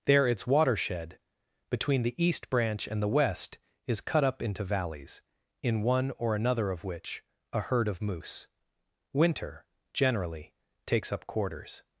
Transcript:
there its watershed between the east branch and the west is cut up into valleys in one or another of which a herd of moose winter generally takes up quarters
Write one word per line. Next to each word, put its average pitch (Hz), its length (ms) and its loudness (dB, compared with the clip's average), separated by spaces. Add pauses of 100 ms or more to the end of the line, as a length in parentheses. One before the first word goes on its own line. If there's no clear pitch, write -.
there 139 220 6
its 120 200 0
watershed 107 720 2 (500)
between 131 320 0
the 120 220 0
east 170 260 0
branch 113 380 0
and 107 140 -2
the 104 60 2
west 113 500 0 (300)
is 117 140 0
cut 151 220 2
up 131 180 0
into 104 220 -2
valleys 87 580 -4 (400)
in 113 220 0
one 131 340 2
or 113 180 0
another 113 340 2
of 90 140 -4
which 87 400 -8 (300)
a 113 80 0
herd 117 260 0
of 95 140 -4
moose 95 460 -4 (680)
winter 139 520 0 (280)
generally 92 600 0 (320)
takes - 260 0
up - 160 -6
quarters 87 560 -6 (160)